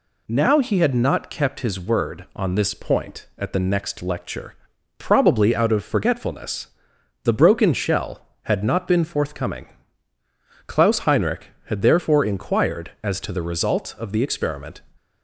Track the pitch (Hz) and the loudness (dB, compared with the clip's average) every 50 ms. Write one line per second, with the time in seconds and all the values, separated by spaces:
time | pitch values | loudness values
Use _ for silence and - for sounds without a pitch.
0 | _ _ _ _ _ - 113 127 156 226 285 311 240 - 208 180 170 143 127 120 | _ _ _ _ _ -2 0 2 4 4 4 2 2 2 2 2 2 2 2 2
1 | 120 135 170 175 - - - - 135 131 - - - 113 92 95 87 101 117 101 | 2 2 0 -2 -4 -8 -4 -2 -2 -2 -2 -4 -4 -4 -4 -4 -2 0 0 0
2 | 80 76 85 82 87 _ _ - 98 92 90 104 101 - - - - - 139 92 | 0 -2 -6 -12 -14 _ _ -4 -2 0 0 0 0 -2 -4 -10 -2 0 0 0
3 | - - - - - _ _ - 101 - - 95 92 92 101 101 - - - - | 0 -6 -14 -18 -20 _ _ -10 -8 -4 -2 -2 0 0 0 -2 -4 -6 -10 -8
4 | 90 90 90 87 - - - - - - - - _ _ _ _ _ _ _ _ | -4 -4 -4 -4 -6 -10 -10 -10 -10 -12 -18 -20 _ _ _ _ _ _ _ _
5 | - - 202 254 262 196 131 107 104 107 - 98 117 107 110 104 - - - - | 0 2 2 4 4 4 4 6 4 4 4 2 2 2 2 0 0 -2 -2 0
6 | - 233 247 - - 92 76 - - - - - - _ _ _ _ _ _ _ | 0 0 -2 0 -4 -8 -6 -6 -10 -10 -10 -10 -12 _ _ _ _ _ _ _
7 | _ _ _ _ _ 120 110 110 151 185 226 - 233 180 131 - - - 160 98 | _ _ _ _ _ -2 4 6 6 6 6 6 4 2 2 0 0 0 0 -2
8 | 67 - - - _ _ _ _ _ - 107 95 104 113 147 185 - - 175 170 | -2 -4 -10 -14 _ _ _ _ _ -2 0 0 2 0 0 -2 0 2 2 2
9 | 165 - - 147 147 - - - 135 110 73 64 - - - _ _ _ _ _ | 2 0 -2 -2 -2 -2 -4 -6 -6 -4 -4 -8 -12 -16 -20 _ _ _ _ _
10 | _ _ _ _ _ _ _ _ _ _ _ _ _ - - - 165 202 233 - | _ _ _ _ _ _ _ _ _ _ _ _ _ -4 2 4 4 4 4 0
11 | - 156 147 123 92 80 82 - - - _ _ _ - 110 98 101 117 147 175 | 0 2 2 2 2 0 -2 -6 -10 -20 _ _ _ -6 -4 2 2 4 2 2
12 | - - 151 147 113 104 101 92 - - 190 214 160 87 82 82 85 - - _ | 2 2 2 2 4 2 -2 -4 -2 -2 0 0 0 0 -2 -6 -10 -12 -14 _
13 | - 104 92 - - - 87 90 82 85 87 80 - 104 139 208 - - - - | -4 -4 -4 -4 -6 -6 -4 -4 -4 -4 -4 -2 -2 -2 -2 -2 -4 -8 -10 -10
14 | 113 101 98 107 131 143 - - 110 87 73 71 71 73 71 - - - _ _ | -8 -4 -2 -2 -2 -2 -2 -4 -4 -4 -4 -6 -10 -14 -16 -18 -20 -20 _ _
15 | _ _ _ _ | _ _ _ _